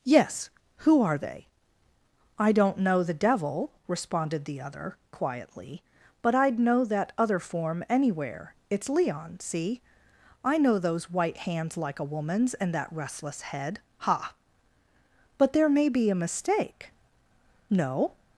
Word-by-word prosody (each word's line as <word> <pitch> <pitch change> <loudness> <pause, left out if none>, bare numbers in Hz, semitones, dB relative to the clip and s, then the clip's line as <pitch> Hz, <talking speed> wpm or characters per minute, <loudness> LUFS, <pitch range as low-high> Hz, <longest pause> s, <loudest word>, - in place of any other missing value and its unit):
"Yes; 300 +3 +5 0.3
who 305 -4 +6
are 155 -9 +1
they?" - - -10 0.9
"I 215 0 +6
don't 200 -3 +4
know 185 -1 +3
the 175 0 -2
devil," 215 - +1 0.2
responded 165 -3 -3
the 145 -2 -8
other, 145 +8 -10
quietly, - - -8 0.4
"but 235 0 +3
I'd 265 -2 +4
know 240 +1 +4
that 205 -4 -1
other 215 -5 +2
form 165 0 -4
anywhere. 225 - 0 0.2
It's 200 +4 -2
Leon, 275 - -1
see? 190 +9 -4 0.6
I 270 +5 +3
know 250 -9 +5
those 170 -2 -3
white 175 -2 -1
hands 165 -4 -4
like 155 -4 -5
a 150 - -4
woman's 170 - -1
and 190 -4 -3
that 165 - -4
restless 145 -1 -8
head. 140 +9 -7 0.2
Ha!" - - -1 1.0
"But 275 -2 +5
there 310 +1 +5
may 290 +1 +5
be 245 -5 +2
a 200 - +2
mistake." 185 - -2 0.8
"No. 190 - +1
190 Hz, 140 wpm, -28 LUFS, 165-250 Hz, 1.0 s, who